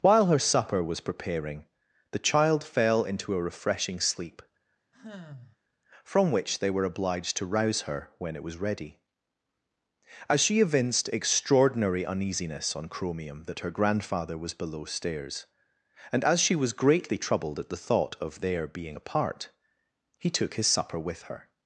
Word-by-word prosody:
While 210 Hz, +4 st, +8 dB
her 160 Hz, -6 st, +5 dB
supper 120 Hz, -9 st, +3 dB
was 85 Hz, 0 st, -4 dB
preparing, 75 Hz, -3 st, -6 dB, 0.4 s
the -, -, -4 dB
child 150 Hz, 0 st, +4 dB
fell 115 Hz, -7 st, +3 dB
into 100 Hz, +1 st, -4 dB
a 90 Hz, -, -1 dB
refreshing 85 Hz, +1 st, -3 dB
sleep, 85 Hz, -3 st, -1 dB, 1.6 s
from 195 Hz, -3 st, +3 dB
which -, -, 0 dB
they 100 Hz, -, 0 dB
were 95 Hz, 0 st, 0 dB
obliged 90 Hz, -1 st, -2 dB
to 100 Hz, -, -1 dB
rouse 110 Hz, +3 st, +1 dB
her 70 Hz, -1 st, -7 dB
when 85 Hz, -3 st, -7 dB
it 75 Hz, -, -10 dB
was 85 Hz, 0 st, -9 dB
ready. 95 Hz, -6 st, -5 dB, 1.3 s
As 145 Hz, -1 st, +4 dB
she 215 Hz, +7 st, +5 dB
evinced 130 Hz, -, +3 dB
extraordinary 115 Hz, -10 st, +3 dB
uneasiness 95 Hz, -5 st, -3 dB
on 80 Hz, +3 st, -9 dB
chromium 80 Hz, -4 st, -7 dB
that -, -, -9 dB
her 85 Hz, -, -5 dB
grandfather 100 Hz, -3 st, -1 dB
was 85 Hz, +1 st, -7 dB
below 80 Hz, -3 st, -8 dB
stairs, 75 Hz, -5 st, -5 dB, 0.7 s
and -, -, +1 dB
as 175 Hz, -, +5 dB
she 185 Hz, +2 st, +5 dB
was 130 Hz, -7 st, 0 dB
greatly 145 Hz, +8 st, +3 dB
troubled 75 Hz, -2 st, -2 dB
at -, -, -7 dB
the -, -, -8 dB
thought -, -, +1 dB
of -, -, -8 dB
their 90 Hz, -4 st, -2 dB
being 80 Hz, -3 st, -11 dB
apart, -, -, -3 dB, 0.7 s
he -, -, 0 dB
took -, -, -1 dB
his -, -, +3 dB
supper 85 Hz, -, +2 dB
with -, -, -7 dB
her. -, -, -13 dB
95 Hz, 155 wpm, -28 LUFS, 80-130 Hz, 1.6 s, While